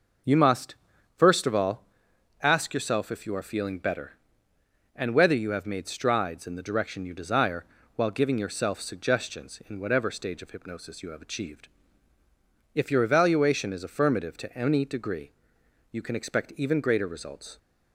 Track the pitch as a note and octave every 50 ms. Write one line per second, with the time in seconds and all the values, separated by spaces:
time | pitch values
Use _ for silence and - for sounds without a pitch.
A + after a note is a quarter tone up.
0 | _ _ _ _ _ B2+ C3+ D#3+ D3+ C3 B2 - - - - _ _ _ _ _
1 | _ _ _ _ E3 F#3 F3 - - C3+ G#2+ G#2 F#2+ F#2+ G#2 - _ _ _ _
2 | _ _ _ _ _ _ _ _ - D3 D#3+ D#3 - - - C3+ - - A#2+ G#2+
3 | G2 - A2+ - - A2 G2+ F#2+ F#2 - - G#2 G2+ G2 F#2+ F2 - G2+ F2+ D2+
4 | C#2 - - _ _ _ _ _ _ _ _ _ _ _ _ _ _ _ _ -
5 | C3+ A#2 A#2 C#3+ F3 F3 D#3 A#2+ G#2+ G#2+ G#2 G2 F2+ G#2 G2 F#2+ F2 - - -
6 | - B2 A#2 A2+ G2 F2 E2 E2 - F2+ F2 F2 F2+ G2+ G#2 A2 G#2 - - G2+
7 | F#2 F2 F2 F2 E2+ E2+ A2 C3 C3 G2 F2 E2+ - _ _ _ _ _ _ -
8 | A2+ G#2+ G2 - C#3 C3+ C3+ A2+ G2+ F#2+ - - B2 G#2 F#2+ - - - G2+ F#2
9 | - - B2+ A#2+ - - - - C#2+ - - - - - G#2+ F#2+ F#2+ G#2 B2 C3
10 | A2+ G#2 - - - G2 F2 - F#2 - - F#2 _ F#2 F2 E2+ - - D#2+ -
11 | - F2 D#2+ D2+ D#2+ - - - G#2 D2+ D2+ _ - _ _ _ _ _ _ _
12 | _ _ _ _ _ _ _ _ _ _ _ _ _ _ _ D3+ C#3 - C#3+ B2+
13 | A#2 A2 C#3 D#3+ F3 F3 E3 D3+ C#3+ C#3+ C#3+ - - G2+ F#2+ F2 F2+ F#2 - -
14 | D3 D3 B2+ G2 E2+ E2 - - - B2+ - B2+ A#2+ D3 D3+ C#3 C#3 C#3 - B2
15 | - A2 F#2 D#2 C#2+ - _ _ _ _ _ _ _ _ _ _ _ _ - A2+
16 | - - A#2 A2+ - - - A#2 - - - - C#3+ C3+ D#3+ D3+ C3 B2+ A#2 G#2
17 | G2+ F2 E2+ E2+ - D2 C#2+ - - - - _ _ _ _ _ _ _